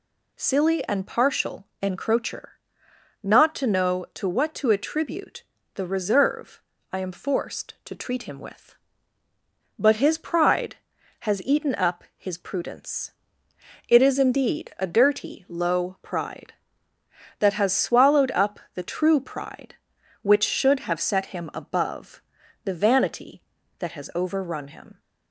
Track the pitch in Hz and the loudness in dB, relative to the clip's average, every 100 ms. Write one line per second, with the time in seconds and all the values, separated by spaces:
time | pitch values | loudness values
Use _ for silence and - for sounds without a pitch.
0 | _ _ _ _ - 277 320 330 - 196 | _ _ _ _ -2 2 2 0 -2 -4
1 | 202 - 269 277 - - - _ 196 180 | -4 0 0 0 -6 -8 -16 _ -4 -4
2 | - 233 - - - _ _ _ _ _ | 0 0 0 -10 -14 _ _ _ _ _
3 | _ _ 190 220 302 - 254 190 185 180 | _ _ 2 4 4 0 -2 0 0 -2
4 | - - 190 185 311 - 254 208 - 302 | -6 -6 -2 0 -2 -2 0 0 0 -4
5 | 302 151 - - _ _ _ - 180 190 | -4 -6 -10 -18 _ _ _ -8 -4 -4
6 | 180 254 233 - - - _ _ _ 190 | 2 2 2 -2 -14 -20 _ _ _ -6
7 | 185 180 - 262 208 - - _ - 175 | -6 -6 -2 -2 -2 -10 -14 _ -14 -10
8 | - 254 - 139 139 - _ _ _ _ | -6 -6 -6 -12 -12 -16 _ _ _ _
9 | _ _ _ _ _ _ _ - 208 214 | _ _ _ _ _ _ _ 0 2 4
10 | 285 320 - 339 294 139 - - _ _ | 2 0 -2 2 2 2 -4 -12 _ _
11 | _ _ - 196 220 294 294 - 180 180 | _ _ -4 -2 0 0 0 0 -2 -4
12 | - _ 190 170 - 180 156 80 - - | -20 _ -10 -8 -6 -6 -6 -12 -12 -12
13 | - _ _ _ _ _ - - _ 240 | -12 _ _ _ _ _ -20 -20 _ 6
14 | 269 269 262 254 254 151 - - 185 208 | 8 4 2 4 0 -2 -6 -8 0 4
15 | 277 277 160 - - 170 175 180 180 185 | 4 2 -10 -12 -10 -4 0 0 -2 -8
16 | - 170 - - - _ _ _ _ _ | -6 -6 -6 -10 -18 _ _ _ _ _
17 | _ _ - _ 208 202 196 - - 240 | _ _ -20 _ 2 2 0 0 2 6
18 | 277 294 269 - 208 - - - 180 - | 6 6 2 2 0 -2 -14 -10 -10 0
19 | 311 302 - - - 50 50 - _ _ | 2 2 0 -10 -10 -12 -18 -20 _ _
20 | _ _ 202 208 - - 269 277 - 175 | _ _ 2 2 2 0 2 2 0 -4
21 | - 190 - 175 170 147 147 180 160 69 | -2 -2 -4 -10 -8 -10 -4 -2 -2 -4
22 | - - _ _ _ _ - 170 208 262 | -14 -20 _ _ _ _ -8 0 2 4
23 | 175 - - - _ _ _ _ 165 - | 2 -4 -16 -20 _ _ _ _ -8 -8
24 | 143 175 180 196 175 156 139 156 - - | -6 -4 -2 -4 -4 -8 -8 -16 -20 -20
25 | _ _ _ | _ _ _